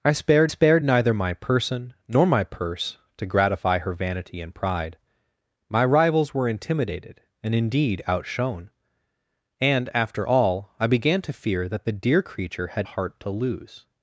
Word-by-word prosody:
I 145 Hz, -, +5 dB
spared 155 Hz, +1 st, +4 dB
spared 160 Hz, 0 st, +5 dB
neither 125 Hz, -4 st, +4 dB
my 90 Hz, -4 st, -2 dB
person 125 Hz, +2 st, -2 dB, 0.2 s
nor 130 Hz, +9 st, +5 dB
my 175 Hz, -, +3 dB
purse 85 Hz, -1 st, -6 dB, 0.2 s
to -, -, -6 dB
gratify 95 Hz, -1 st, +2 dB
her 95 Hz, +1 st, -5 dB
vanity 90 Hz, -1 st, -6 dB
and 85 Hz, +2 st, -12 dB
pride; 85 Hz, -2 st, -4 dB, 0.7 s
my 110 Hz, +4 st, +2 dB
rivals 155 Hz, +2 st, +4 dB
were 130 Hz, -3 st, 0 dB
intimidated, 130 Hz, +6 st, -4 dB, 0.2 s
and 110 Hz, +1 st, -2 dB
indeed 115 Hz, -, 0 dB
outshone; 90 Hz, +1 st, -3 dB, 0.9 s
and, 130 Hz, -2 st, +2 dB
after 115 Hz, -2 st, -1 dB
all, 100 Hz, -7 st, +2 dB
I 115 Hz, -, +2 dB
began 150 Hz, +10 st, +2 dB
to 150 Hz, -, -7 dB
fear 90 Hz, -7 st, -3 dB
that 110 Hz, -, -6 dB
the 115 Hz, -, -1 dB
dear 125 Hz, -, +2 dB
creature 90 Hz, -, -7 dB
had -, -, -5 dB
a -, -, -12 dB
heart -, -, -5 dB
to 100 Hz, -, -7 dB
lose. 115 Hz, +4 st, -6 dB
115 Hz, 165 wpm, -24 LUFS, 95-135 Hz, 0.9 s, I